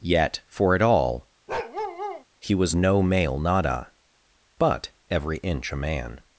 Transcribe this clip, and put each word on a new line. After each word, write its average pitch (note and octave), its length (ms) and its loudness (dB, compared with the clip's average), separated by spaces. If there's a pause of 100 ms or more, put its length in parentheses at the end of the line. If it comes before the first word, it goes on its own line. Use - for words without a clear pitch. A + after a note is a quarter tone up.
Yet, E2+ 440 2
for F#2 280 2
it F#2 60 2
all, C#2 460 2 (1120)
he - 160 -2
was F2+ 180 2
no F#2+ 300 4
male F2+ 340 2
nada, D2+ 540 0 (640)
but - 340 0 (200)
every D#2 280 -2
inch D2+ 340 -4
a C#2+ 40 -6
man. C#2 440 -6 (180)